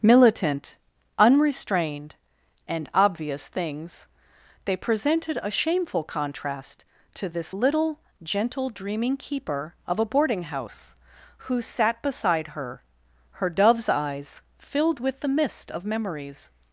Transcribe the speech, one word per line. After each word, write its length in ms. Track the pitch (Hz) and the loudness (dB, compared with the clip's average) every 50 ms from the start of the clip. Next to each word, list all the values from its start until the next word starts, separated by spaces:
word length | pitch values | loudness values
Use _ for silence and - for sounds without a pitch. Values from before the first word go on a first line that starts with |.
| - | 8
Militant, 720 | 214 240 254 254 226 214 - - 151 139 139 - - - _ _ _ _ _ _ _ _ - | 8 8 10 8 8 6 4 -2 -2 -2 -2 -6 -12 -20 _ _ _ _ _ _ _ _ 4
unrestrained, 960 | 208 233 269 285 302 294 262 - - - 208 180 165 156 147 147 147 151 - _ _ _ _ _ _ _ _ _ _ | 6 8 8 6 4 2 0 -2 -4 0 0 0 0 0 -4 -8 -10 -14 -18 _ _ _ _ _ _ _ _ _ _
and 220 | - 165 165 151 - - | -6 -4 -4 -4 0 2
obvious 540 | 190 202 202 180 165 160 147 139 143 - - | 4 4 4 2 -2 -4 -4 -4 -6 -6 -6
things, 580 | _ - 175 160 143 151 160 175 - - - _ _ _ _ _ _ _ _ - _ _ _ | _ -4 -4 -4 -4 -8 -10 -12 -14 -18 -20 _ _ _ _ _ _ _ _ -20 _ _ _
they 100 | - 190 | -4 -4
presented 640 | 180 - - 220 208 - 285 320 330 330 - 302 - | -2 0 -2 -2 0 2 0 0 0 0 -2 -6 -4
a 80 | - 208 | -4 -4
shameful 520 | 208 - - 320 330 370 359 - - 175 | -4 -2 0 0 0 0 -2 0 -2 -4
contrast 800 | 151 - - 165 147 143 139 - - 143 139 135 139 - - - - _ _ _ _ _ _ | -4 -2 -4 -4 -4 -4 -6 -6 -6 -6 -6 -6 -10 -14 -18 -18 -20 _ _ _ _ _ _
to 140 | - 208 175 | -8 -8 -4
this 240 | 160 170 165 - | -4 -4 -6 -4
little, 480 | - 196 226 277 302 311 320 320 302 _ _ _ _ _ | -4 2 2 2 4 2 0 0 -2 _ _ _ _ _
gentle, 480 | 165 - - 202 220 240 - 277 262 262 | -8 -4 -2 -2 -2 -2 -2 -4 -4 -4
dreaming 460 | 208 - 185 202 208 220 233 254 269 | -6 -8 -6 -6 -2 -2 0 -2 -2
keeper 580 | 269 - - 285 277 - - 147 143 147 165 - _ _ - | -4 -4 -6 -6 -6 -4 -4 -4 -4 -4 -8 -12 _ _ -4
of 100 | 175 196 | -2 0
a 80 | 220 | 0
boarding 380 | 220 - 277 311 294 220 180 170 | 2 2 2 2 2 0 -2 -2
house 500 | 147 156 139 120 104 - - - - - _ _ - - - - - _ _ | -6 -6 -6 -6 -8 -12 -16 -18 -18 -20 _ _ -20 -20 -20 -20 -20 _ _
who 220 | - - 254 240 | -4 -2 -2 -2
sat 400 | 226 - - - 220 220 226 _ | -2 -4 0 2 2 2 2 _
beside 480 | - 285 262 - - 196 170 160 156 151 | -4 -6 -4 0 0 2 2 2 -2 -6
her, 340 | 147 156 135 123 127 131 _ _ _ _ _ _ _ _ _ _ | -8 -8 -8 -8 -8 -12 _ _ _ _ _ _ _ _ _ _
her 180 | _ - - 180 | _ -2 -2 -2
dove's 380 | 165 196 196 220 240 226 220 - | 2 6 6 6 6 4 2 0
eyes 540 | 170 143 151 147 143 143 143 - - - _ _ _ | 2 2 0 -2 -4 -6 -8 -12 -16 -20 _ _ _
filled 440 | _ - - - 285 311 330 330 - | _ -20 -4 0 2 2 2 2 0
with 200 | 240 262 262 _ | -2 -4 -4 _
the 80 | - 277 | -2 0
mist 440 | 269 302 311 - - - - - | 2 2 0 0 -2 -10 -12 -8
of 120 | - 170 180 | -8 -6 -4
memories. 680 | 208 214 220 220 196 160 147 151 143 139 - - - _ _ _ _ | -4 -4 -2 -2 -4 -4 -6 -8 -10 -12 -14 -18 -20 _ _ _ _